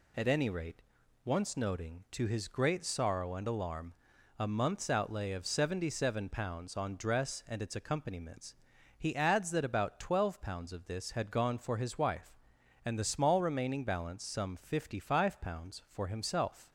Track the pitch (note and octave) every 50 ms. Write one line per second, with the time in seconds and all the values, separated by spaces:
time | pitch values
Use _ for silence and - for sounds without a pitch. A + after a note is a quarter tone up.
0 | _ _ - - A2 B2 C#3 D3+ C#3+ A2 F2+ E2+ E2 E2 - - _ _ _ _
1 | _ _ _ _ _ A#2+ C3+ F#3+ G#3 - - C#3 A#2 G2+ F#2 E2+ E2+ D#2+ E2 F2+
2 | F#2+ _ - - B2 G2+ A#2 A2+ G2 - - - B2+ D3 F3+ F3 E3+ - - -
3 | B2+ G#2+ F#2+ F#2 F2+ F2+ F#2 F#2+ G2+ A#2 A#2 G#2+ F#2 E2+ D#2+ D#2+ E2 F2 F2+ _
4 | _ _ - - - - - - A2 G#2 G#2+ A2 A#2+ D#3 G3+ - - - C3+ A2
5 | G2+ - G#2+ G#2+ G2+ G2 F#2+ F#2 F2+ - - - D3 D3+ F#3+ F#3 E3+ D3+ - -
6 | C#3 B2+ G#2+ A2 G2 F#2+ - - G#2+ F#2 E2+ E2+ F2 - - G2+ G2 G2 G2 F2+
7 | - A2 A2+ B2+ C#3 - - - - - A2+ G#2 G#2+ - - G#2 - - D3+ D#3
8 | - A#2+ F#2 F2 E2+ D#2+ E2+ - - - - - - - - - - - - -
9 | - D#3 - C#3 D3+ E3 F#3+ A3 F#3 E3+ E3+ E3 C#3+ B2 A#2 A2 G2+ - - -
10 | - - F#3 F#3+ G#3 G3+ F3+ - - A2 F#2 F2 E2+ E2+ F2+ E2+ F2+ - F2 F#2
11 | - - - A#2 G#2+ G2+ - A#2 A#2 B2 A#2+ A#2+ - - A#2+ A2 B2 A#2+ - -
12 | D3+ B2+ E2+ - - - - - - - - _ _ _ _ _ - A#2 A#2 G#2+
13 | G#2+ - - - C#3+ D3 F3 F#3+ F3+ E3+ D3 C3+ B2+ B2+ C3+ C#3 C3 A2+ F#2+ F2
14 | E2+ E2+ F2 G#2 - - - A2 G2+ F#2+ F2+ - - - - A#2 - - - G2
15 | - - C#3+ D#3 F#3+ G3 - - - F#2+ E2+ D#2+ E2+ F#2 - - - _ - -
16 | G2+ F2+ A2 A2 G#2+ - - F3 C3 - - - - -